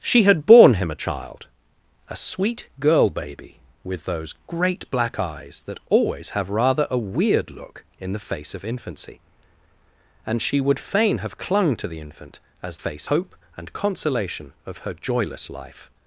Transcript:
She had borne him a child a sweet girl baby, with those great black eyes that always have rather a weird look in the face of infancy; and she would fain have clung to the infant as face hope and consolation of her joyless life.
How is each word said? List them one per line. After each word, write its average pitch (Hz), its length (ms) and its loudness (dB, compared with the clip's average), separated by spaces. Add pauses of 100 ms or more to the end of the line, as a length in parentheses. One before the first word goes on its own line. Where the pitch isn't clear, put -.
She - 220 4
had 185 240 4
borne 208 260 12
him 90 160 0
a 78 60 -4
child 65 500 -6 (640)
a - 60 -8
sweet - 520 -2 (100)
girl 139 320 4
baby, 73 520 -8 (240)
with 92 180 -4
those 80 320 -4 (120)
great 180 440 -4
black 120 260 -2
eyes 76 480 -6
that 101 140 -10 (100)
always 101 420 2
have 98 180 -2
rather 131 420 2
a 131 60 0
weird 120 520 0
look - 360 -16 (160)
in 92 100 -6
the 104 140 -6
face 78 280 -8
of 95 120 -10
infancy; 107 560 -8 (1040)
and 113 160 -2
she - 180 0
would 139 200 2
fain 190 400 0
have - 180 -8
clung 185 380 0
to - 120 -6
the 82 120 -8
infant 76 400 -14 (240)
as 87 160 -8
face 76 280 -8
hope 170 260 -2 (220)
and 85 160 -12
consolation 120 800 -4 (140)
of 92 180 -12
her 98 80 -6
joyless 90 560 -4
life. 67 420 -14 (160)